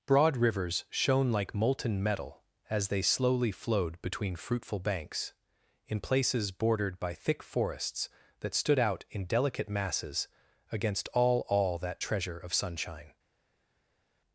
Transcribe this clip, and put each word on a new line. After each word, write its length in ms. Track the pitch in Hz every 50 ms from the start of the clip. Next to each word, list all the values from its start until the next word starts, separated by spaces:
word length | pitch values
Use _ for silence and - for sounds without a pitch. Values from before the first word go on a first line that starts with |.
| _
Broad 280 | - 135 139 151 160 143
rivers 500 | 123 120 117 101 98 92 87 85 - - _
shone 420 | - - - - 131 135 135 127
like 220 | 113 104 101 - -
molten 480 | 101 107 123 135 - - 117 104 98
metal 420 | 98 104 104 87 69 69 - - _ _ _ _ _ -
as 160 | 113 104 101
they 160 | - 104 98 95
slowly 480 | - - - 127 127 127 123 123 110
flowed 500 | 95 - - 117 113 101 90 82 80 -
between 340 | - 90 - - 107 95 90
fruitful 440 | - - - 120 120 - - 107 95
banks, 540 | 92 104 98 85 76 - - - - - _ _ _ _ _ _ _ _ _ _ _
in 140 | - 120 104
places 520 | - - 135 135 131 - - 120 104 98
bordered 480 | 95 _ 110 113 113 104 104 98 90 -
by 140 | 95 87 87
thick 300 | - - - 156 - -
forests 680 | - - 127 110 90 71 64 - - - - - - _ _ - _ _ _
that 160 | - 104 -
stood 240 | - - - 147 131
out 260 | 120 107 95 - - _
in 140 | - 101 95
delicate 440 | 87 113 120 139 139 - - 98 -
masses 580 | 104 104 98 92 - - - 76 71 - - _ _ _ _ _ _ _ _ _
against 360 | - 107 104 107 98 - - - -
all 280 | 123 123 123 123 123 - -
all 280 | 104 101 98 92 87
that 240 | 85 87 87 87 _
treasure 400 | - - 110 98 90 92 85 85
of 140 | 92 90 -
sunshine. 600 | - - 90 85 82 - - 80 76 76 76 _ _ _ _ _ _ _ _ _ _ _ _ _ _ _ _ _ _ _ _ _ _ _ _